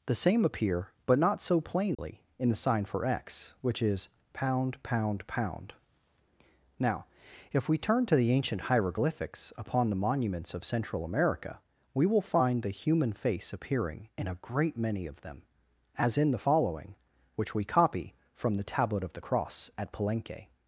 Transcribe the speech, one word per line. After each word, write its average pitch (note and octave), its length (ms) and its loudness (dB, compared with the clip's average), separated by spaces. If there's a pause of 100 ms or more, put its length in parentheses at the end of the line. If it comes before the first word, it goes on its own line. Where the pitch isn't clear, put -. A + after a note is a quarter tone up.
The B2+ 80 2
same G#3+ 300 4
appear, F#2+ 460 0 (140)
but B2+ 140 6
not F3+ 220 2
so F3 180 2
plainly, D#3 640 -4 (140)
in B2+ 120 2
the A2 60 4
sign A2 300 2
for F#2 200 -4
x, - 560 -4
which A#2+ 220 0
is G2+ 240 2 (240)
pound C3 500 -2
pound G#2+ 460 -2
pound. F#2+ 460 -4 (1040)
Now, A2+ 260 0 (460)
if C3+ 160 0
we D#3 100 2
turn A#3+ 280 2
to E3 100 4
the A#2+ 160 6
ancient B2+ 320 0
hieroglyphics G#2+ 920 0
upon A#2+ 320 0
the G2 80 -2
monuments G#2 560 -2
of F2 100 -6
Central G#2+ 400 -4
America, B2 560 -2 (340)
we C3+ 120 2
will G#3 160 4
find B2 420 2
the G#2 60 -2
human D#3 420 0
face - 400 -2
appearing G2+ 680 -4
in F#2+ 120 -4
a F2+ 100 -6
great D3 380 -2
many A2 280 -2
of C#2+ 160 -12
them, D2 220 -12 (540)
as B2 200 2
in D3+ 140 4
the A2+ 80 0
following, G2 580 0 (400)
which - 200 -4
we G#2 100 0
copy - 500 2 (200)
from A2 200 0
the G2+ 100 -2
Tablet G#2+ 380 0
of F2+ 120 -8
the E2+ 80 -10
Cross - 580 -4
at G#2 140 -8
Palenque. A2 560 -4 (200)